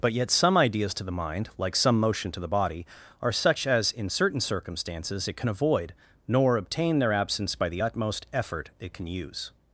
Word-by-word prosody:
But 120 -2 +2
yet 125 +1 -1
some 180 +1 +6
ideas 105 - +3
to - - -5
the 95 - -8
mind, 90 +4 -5
like 95 0 -3
some 125 -4 +5
motion 110 -3 0
to 95 - -8
the 85 - -7
body, 90 -3 -1 0.4
are - - +1
such - - +2
as 115 -6 +4
in 105 -5 -7
certain 145 - +1
circumstances 90 -1 -4
it - - -6
can 125 - -3
avoid, 110 - 0 0.3
nor 125 +1 +4
obtain 160 - 0
their 120 -5 +3
absence 100 -1 0
by - - -1
the 85 +5 -4
utmost 110 -3 -3
effort - - -4
it 90 -1 -12
can 90 -2 -10
use. 90 0 -8
105 Hz, 205 wpm, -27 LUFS, 90-120 Hz, 0.4 s, some